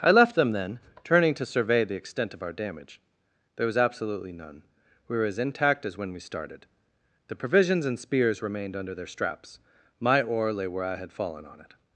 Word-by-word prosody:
I -, -, +6 dB
left 235 Hz, 0 st, +9 dB
them 120 Hz, -, +4 dB
then, 100 Hz, +2 st, -4 dB, 0.2 s
turning 165 Hz, -2 st, +6 dB
to 130 Hz, -, -4 dB
survey 120 Hz, -2 st, +3 dB
the 100 Hz, -2 st, -5 dB
extent 95 Hz, -, -5 dB
of -, -, -17 dB
our -, -, -6 dB
damage. -, -, -9 dB, 0.6 s
There 115 Hz, -, 0 dB
was 115 Hz, -, -2 dB
absolutely 110 Hz, -6 st, 0 dB
none; 75 Hz, -3 st, -16 dB, 0.4 s
we 120 Hz, -, -4 dB
were 110 Hz, -1 st, +2 dB
as 105 Hz, -1 st, -4 dB
intact 140 Hz, +3 st, +1 dB
as 90 Hz, -, -6 dB
when 100 Hz, -2 st, -6 dB
we 90 Hz, -, -11 dB
started. 85 Hz, -, -10 dB, 0.6 s
The -, -, -8 dB
provisions 185 Hz, -3 st, +4 dB
and 125 Hz, -4 st, -2 dB
spears 120 Hz, -7 st, +1 dB
remained 100 Hz, -2 st, -6 dB
under 95 Hz, -1 st, -7 dB
their 90 Hz, -, -9 dB
straps; -, -, -6 dB, 0.4 s
my 130 Hz, +4 st, +5 dB
oar 110 Hz, -4 st, -1 dB
lay 100 Hz, -3 st, -3 dB
where 95 Hz, +1 st, -5 dB
I 95 Hz, 0 st, -3 dB
had 90 Hz, -1 st, -12 dB
fallen -, -, -7 dB
on -, -, -20 dB
it. -, -, -24 dB
110 Hz, 205 wpm, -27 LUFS, 95-130 Hz, 0.6 s, left